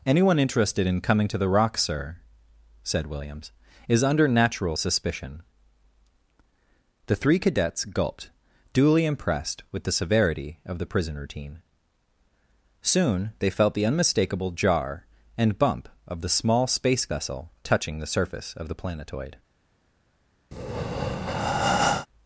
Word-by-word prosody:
"Anyone 170 +5 +5
interested 110 -8 +2
in 90 -1 0
coming 105 +2 +3
to 110 - -4
the 100 -2 0
Rock, 110 +3 +3
sir," 75 +3 -1 0.7
said 80 +5 -2
Williams, 75 0 -11 0.4
"is 115 +1 +4
under 150 +3 +4
natural 115 - +2
suspicion." 75 0 -2 1.6
The 105 - +2
three 150 - +3
cadets 85 - 0
gulped, - - -5 0.4
duly 155 +5 +5
impressed 150 -3 -3
with - - -7
the - - -2
severity 80 -8 +1
of 90 -1 -8
the - - -5
prison 85 -8 -3
routine. 70 +3 -12 1.2
Soon 110 - +2
they 100 -2 +1
felt 105 +2 +2
the 105 +1 0
unmistakable 100 - +1
jar 70 -4 0 0.3
and 110 -4 +1
bump - - +1 0.2
of 90 -2 -9
the 90 - -5
small 115 +8 +3
space 130 0 +2
vessel 85 - -6
touching 75 - 0
the 75 - -8
surface - - -3
of - - -10
the - - -7
planetoid. 85 -6 -10
100 Hz, 125 wpm, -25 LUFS, 80-120 Hz, 1.6 s, Anyone